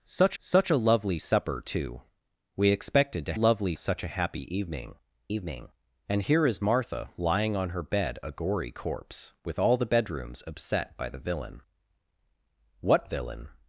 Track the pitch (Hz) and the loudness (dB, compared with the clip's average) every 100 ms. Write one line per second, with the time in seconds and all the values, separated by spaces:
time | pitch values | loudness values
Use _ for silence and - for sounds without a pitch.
0 | - - 185 - - 180 - 143 110 113 | -6 2 2 2 2 2 4 4 6 4
1 | 101 85 - 107 - 65 - 92 67 60 | 4 0 2 2 2 -4 -2 -2 -4 -8
2 | _ _ _ _ _ - 101 101 - 139 | _ _ _ _ _ 2 4 4 2 2
3 | 139 87 73 95 113 107 98 82 - 92 | 2 -2 -4 2 4 4 0 0 -2 -2
4 | 87 90 85 101 71 95 90 73 55 - | -4 -4 -4 -4 -6 -4 -4 -6 -10 -16
5 | _ _ _ 104 87 64 55 _ _ _ | _ _ _ -6 -4 -10 -12 _ _ _
6 | - 101 101 156 151 107 101 123 117 58 | -2 -2 2 4 4 2 2 0 0 -8
7 | 55 - 85 92 110 101 92 87 82 101 | -8 -2 0 2 0 -2 -2 -4 -2 0
8 | 76 58 78 - 82 101 62 - 85 73 | 0 -4 -10 -4 -2 -2 -4 -6 -6 -6
9 | - - - _ 82 80 101 123 120 117 | -6 -6 -6 _ -6 0 2 2 2 2
10 | 110 76 60 62 - 80 - 98 - - | 2 -6 -4 -6 -6 -2 0 0 -4 -8
11 | 62 65 - 82 57 52 _ _ _ _ | -8 -6 -4 -4 -6 -12 _ _ _ _
12 | _ _ _ _ _ _ _ _ 90 135 | _ _ _ _ _ _ _ _ 2 2
13 | - 76 62 57 58 - | 2 -4 -4 -8 -12 -16